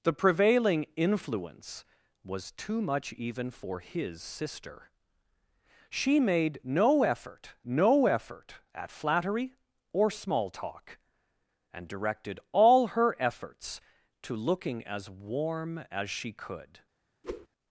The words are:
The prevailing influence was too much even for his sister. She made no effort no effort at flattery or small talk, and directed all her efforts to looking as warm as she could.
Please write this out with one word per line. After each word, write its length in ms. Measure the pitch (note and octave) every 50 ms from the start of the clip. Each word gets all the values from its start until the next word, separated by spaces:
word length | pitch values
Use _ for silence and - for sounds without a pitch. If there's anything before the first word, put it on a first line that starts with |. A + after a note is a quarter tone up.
| _
The 100 | E3+ D#3
prevailing 720 | - - F#3+ E3+ E3 G3+ G#3+ A#3+ B3 A#3 G#3 E3+ D#3 D3 _ _
influence 880 | D#3+ E3 F#3 G#3 G3 - - B2 G2 F2 E2 A#1+ G#1+ - - - - - _ _ _ _ _ _ _ _
was 260 | F#2 F#2+ G2 - -
too 300 | _ - - - G#3+ A3+
much 320 | A3 D#3 C#3 C#3+ - - -
even 380 | - A#2+ A#2+ A2+ B2+ B2 B2+
for 280 | A#2+ - - F#2+ F#2 F2
his 440 | - - - E3+ C#3 F#2 E2+ E2 -
sister. 640 | - - - D#3 D#3 - - - - - - - _ _ _ _ _ _ _ _ _ _ _ _ _ _ _ _ _ _ _ _ _
She 300 | - - - C4 C#4+ D4+
made 400 | C4 G#3 F3 E3+ D#3+ D#3 D3 - -
no 400 | B2+ C3+ E3 G#3 B3+ D4+ D4 B3
effort 480 | D#3 A#2+ - - - F2+ - - - - _ _
no 420 | B2 B2 C#3+ F3+ A3 C#4 D4 C4
effort 500 | G3 C3 A2 - - - E2+ _ - - - _ _ _
at 180 | - E2+ F2+
flattery 640 | - - - D3+ D#3 F3 E3 F#3+ G#3 A3+ B3+ B3+ _ _ _ _ _ _ _ _ -
or 180 | F#3 G#3+ G#3+
small 380 | - - - F#3+ D#3+ A#2+ G#2 F#2
talk, 500 | - - - E2+ - - _ - - _ _ _ _ _ _ _ _ _ _ _ _ _ _ _
and 160 | - E2+ F2
directed 520 | E2 G2+ G2 G#2 G#2+ G#2+ _ - G#2 G2 - _ _
all 360 | - F#3+ G#3+ A#3 B3+ C4 B3
her 280 | F#3+ - A3+ A#3 A#3 - -
efforts 580 | B2+ A#2+ - - - - - _ - - - - _ _ _ _ _ _ _ _ -
to 120 | - B2
looking 480 | A2 A2 C#3+ F3+ F3 - - B2 A2+ A2+
as 260 | - G#2 G#2 G2 G#2
warm 720 | F#2+ F#2+ G2+ G2+ A#2 C#3+ D#3 D#3+ E3 D#3+ D#3+ E3 E3 E3 C3 -
as 180 | - G2 G#2 G2+
she 240 | - - - A#2 G#2
could. 480 | - - - F#2+ D#2+ C#2 _ - - _ _ _ _ _ _ _ _ _ - - - - _ _ _ _ _